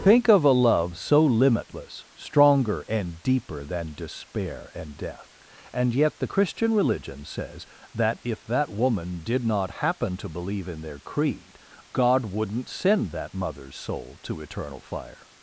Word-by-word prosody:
Think 235 +5 +7
of 205 -7 +8
a 145 - +7
love 115 -9 +4
so 145 - +5
limitless, 130 -4 +1
stronger 140 - +4
and 90 -7 -3
deeper 125 - -1
than 80 +1 -5
despair - - -7
and 75 -2 -10
death, - - -10 0.3
and 125 -1 +1
yet 150 +4 +3
the - - -2
Christian 205 +4 +1
religion 75 - 0
says - - -8 0.3
that 115 0 0
if 115 -3 -5
that 125 +6 0
woman 95 -7 -1
did 120 +1 0
not 100 -5 0
happen 90 - 0
to - - -7
believe 90 +3 -5
in 80 -2 -8
their 75 -3 -10
creed, - - -3 0.3
God 125 -1 +3
wouldn't 110 +4 -3
send 210 +3 +2
that - - -7
mother's 70 -8 -6
soul - - -8
to - - -6
eternal 75 -2 -8
fire. - - -11
110 Hz, 155 wpm, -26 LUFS, 85-130 Hz, 0.3 s, of